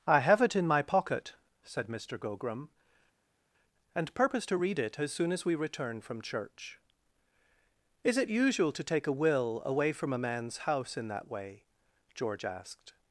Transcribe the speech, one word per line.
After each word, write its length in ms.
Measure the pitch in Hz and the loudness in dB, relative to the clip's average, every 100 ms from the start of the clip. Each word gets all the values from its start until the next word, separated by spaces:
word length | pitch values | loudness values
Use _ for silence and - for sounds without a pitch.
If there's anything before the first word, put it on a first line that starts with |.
| - | 6
"I 140 | 147 | 6
have 200 | 135 214 | 8 6
it 140 | 240 | 6
in 100 | 202 | 2
my 160 | 170 147 | 2 2
pocket," 520 | - 190 - - - - _ _ | 4 2 2 -4 -4 -20 _ _
said 240 | - - 110 | -10 -8 -6
Mister 300 | 113 - 120 | -8 -8 -8
Gogram, 520 | 110 101 120 113 147 _ _ _ _ _ _ _ _ _ _ _ _ 185 | -8 -6 -6 -6 -10 _ _ _ _ _ _ _ _ _ _ _ _ -4
"and 180 | 165 | -4
purpose 320 | - 254 247 - | 2 2 2 -2
to 120 | 180 | 0
read 240 | 180 185 | 2 0
it 180 | 110 - | -2 -2
as 140 | 147 | -6
soon 200 | - 170 | 0 -2
as 120 | 180 | 0
we 100 | 175 | 0
return 460 | 160 156 - 127 113 | 0 -2 -4 -6 -6
from 200 | - 113 | -8 -8
church." 600 | - 117 101 - - - _ _ _ _ _ _ _ _ _ _ _ _ | -4 -4 -6 -12 -16 -18 _ _ _ _ _ _ _ _ _ _ _ _
"Is 160 | - 240 | 0 2
it 100 | - | 0
usual 440 | 214 269 - 160 | 2 2 4 0
to 120 | - | 0
take 220 | 147 160 151 | -2 0 0
a 60 | |
will 500 | 135 160 143 120 113 | 2 4 4 2 -2
away 280 | 135 135 147 | -2 2 2
from 200 | 147 147 | 0 -2
a 60 | 127 | -2
man's 400 | 123 120 117 - | -2 -2 -4 -6
house 380 | - 143 123 - | -2 -2 -2 -6
in 100 | 113 | -6
that 220 | 101 - | -6 -6
way?" 320 | 104 98 101 _ _ _ _ _ | -8 -8 -14 _ _ _ _ _
George 300 | - 117 101 | -6 -4 -2
asked. 480 | 101 92 - - - _ _ | -6 -8 -12 -18 -20 _ _